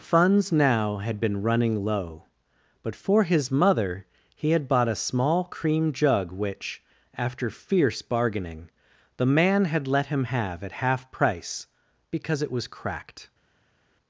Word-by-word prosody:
Funds 190 +4 +4
now 115 -9 +3
had 105 +1 -5
been 100 -3 -1
running 115 -2 +1
low, 95 -7 -4 0.6
but - - -6
for 210 +3 +3
his 155 -8 +1
mother 105 - +2 0.3
he 155 - -2
had 160 -4 +2
bought 125 -3 +3
a 110 - -1
small 145 - +1
cream 160 -3 -1
jug 130 - +2
which, 100 +1 -6 0.3
after 120 -1 -3
fierce 140 - 0
bargaining, 100 -9 -3 0.5
the 125 - +1
man 185 +8 +5
had 160 -5 -2
let 140 +1 +1
him 140 -2 -1
have 110 -8 -3
at 95 -3 -9
half 130 0 -1
price 110 - -1 0.4
because 160 -2 -3
it 150 - -3
was 120 -3 -3
cracked. - - -10
125 Hz, 145 wpm, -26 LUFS, 105-155 Hz, 0.6 s, man